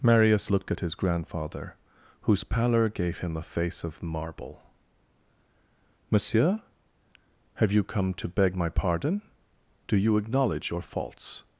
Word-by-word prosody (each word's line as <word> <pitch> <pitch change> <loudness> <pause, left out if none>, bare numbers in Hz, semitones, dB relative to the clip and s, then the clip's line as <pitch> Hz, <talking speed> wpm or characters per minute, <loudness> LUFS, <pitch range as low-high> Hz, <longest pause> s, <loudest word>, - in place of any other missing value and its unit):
Marius 110 -3 +6
looked 100 -2 0
at - - -1
his 85 -3 -3
grandfather, 85 -3 -3 0.4
whose 100 -2 +2
pallor 115 -1 +3
gave 90 -4 -3
him 85 -3 -4
a 80 - -5
face 85 +1 -2
of 85 -1 -7
marble. 80 -1 -7 1.5
"Monsieur," 120 - +3 0.9
"Have 105 -2 +2
you 105 -1 +5
come 95 -2 -1
to 90 - -6
beg 95 0 +2
my 85 -2 0
pardon? 100 - 0 0.6
Do 105 - +3
you 105 +2 +4
acknowledge 115 +3 0
your 85 0 -3
faults?" - - -5
95 Hz, 135 wpm, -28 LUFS, 85-110 Hz, 1.5 s, Marius